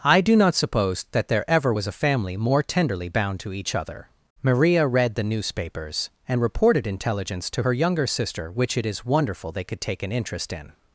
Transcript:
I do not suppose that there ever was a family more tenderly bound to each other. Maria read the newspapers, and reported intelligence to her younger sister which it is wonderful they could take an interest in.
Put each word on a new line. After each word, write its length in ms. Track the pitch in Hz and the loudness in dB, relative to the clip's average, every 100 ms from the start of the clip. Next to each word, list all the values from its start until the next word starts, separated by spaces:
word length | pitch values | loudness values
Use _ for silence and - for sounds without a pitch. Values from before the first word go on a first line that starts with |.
I 180 | 143 175 | 6 4
do 140 | 185 | 6
not 200 | 226 190 | 6 6
suppose 500 | - - 117 98 92 - | 2 0 0 0 -2 -4
that 160 | 120 - | -4 0
there 200 | 110 - | -2 2
ever 260 | 160 135 | 0 2
was 180 | 107 104 | 0 -4
a 40 | |
family 440 | - 147 135 92 92 | -2 0 0 -2 -2
more 260 | 113 139 | 2 2
tenderly 460 | - 180 151 92 90 | 2 0 0 -2 -2
bound 320 | 113 101 95 | -2 0 -4
to 120 | 104 | -6
each 220 | 98 92 | -8 -4
other. 360 | 98 78 - - _ _ _ | -4 -4 -12 -16 _ _ _
Maria 420 | 135 123 165 175 143 | 2 4 4 4 4
read 300 | 123 123 110 | 2 2 0
the 80 | |
newspapers, 880 | 104 110 - - 82 80 78 - - _ - | -2 -2 -4 -6 -6 -8 -8 -8 -8 _ -4
and 120 | 123 | 0
reported 460 | 117 - 226 175 104 | 0 2 4 4 -2
intelligence 640 | 95 113 101 92 92 - | -4 -2 -2 -4 -6 -4
to 140 | - | -2
her 100 | 123 | 0
younger 340 | 123 170 170 131 | 0 0 0 -2
sister 460 | - 110 - 82 | -2 -4 -4 -6
which 240 | 104 127 123 | -2 0 0
it 100 | 110 | -2
is 200 | 98 120 | -6 0
wonderful 480 | 147 131 90 82 | 0 2 -4 -6
they 100 | 90 | -6
could 160 | 92 110 | -6 -6
take 220 | - - | -6 -6
an 100 | 92 | -4
interest 400 | 120 104 87 - | -4 -4 -6 -6
in. 220 | 85 71 _ _ | -10 -10 _ _